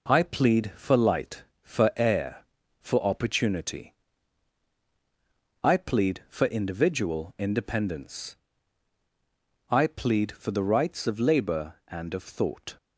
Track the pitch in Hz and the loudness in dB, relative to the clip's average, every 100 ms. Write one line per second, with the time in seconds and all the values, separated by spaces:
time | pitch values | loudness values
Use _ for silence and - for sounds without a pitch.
0 | - 143 175 - 127 113 107 - - 127 | 4 2 2 2 4 4 0 -12 2 4
1 | 110 82 - - - _ _ - 110 - | 4 2 -4 -16 -20 _ _ 2 2 4
2 | 117 98 67 - _ _ _ _ - 123 | 0 0 -4 -12 _ _ _ _ -2 0
3 | 101 92 117 - 113 90 - 73 - _ | 0 -2 -4 -2 -2 -2 -6 -12 -16 _
4 | _ _ _ _ _ _ _ _ _ _ | _ _ _ _ _ _ _ _ _ _
5 | _ _ _ _ _ _ - 180 - 117 | _ _ _ _ _ _ 2 2 2 0
6 | 95 90 - - 135 113 95 95 170 135 | 2 -2 -12 -2 0 0 -4 0 0 0
7 | 92 80 82 - 101 107 - 113 101 78 | -4 -4 -8 -6 -2 -2 -2 -4 -4 -6
8 | 65 - - - _ _ _ _ _ _ | -10 -16 -16 -18 _ _ _ _ _ _
9 | _ _ _ _ _ _ _ 123 156 - | _ _ _ _ _ _ _ 2 2 -2
10 | 123 110 104 - - 101 98 110 165 - | 0 0 0 -4 -4 -2 0 0 0 -4
11 | - 107 123 156 92 80 78 - _ 87 | -6 0 2 2 0 -4 -6 -14 _ -10
12 | 85 92 - - 87 - - - _ | -8 -8 -10 -4 -4 -4 -16 -20 _